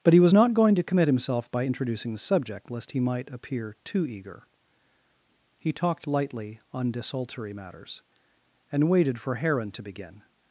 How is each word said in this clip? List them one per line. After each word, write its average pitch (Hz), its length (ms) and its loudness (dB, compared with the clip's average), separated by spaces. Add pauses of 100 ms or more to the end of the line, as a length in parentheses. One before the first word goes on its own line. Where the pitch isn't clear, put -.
But 165 100 8
he 175 60 10
was 175 140 8
not 226 220 8
going 220 240 6
to 175 60 0
commit 175 260 2
himself 123 420 0
by 123 160 -2
introducing 120 480 -4
the 110 60 -8
subject 110 520 -4
lest 120 220 -10
he 131 80 -2
might 123 320 -2
appear 113 500 -8
too 185 220 -2
eager. 98 420 -12 (1120)
He 156 140 -4
talked 170 340 -4
lightly 123 540 -4 (120)
on 123 200 -2
desultory 120 600 -8
matters 95 500 -16 (680)
and 151 200 2
waited 143 300 2
for 127 160 -4
Heron 127 360 -2
to 110 100 -14
begin. 98 400 -16 (280)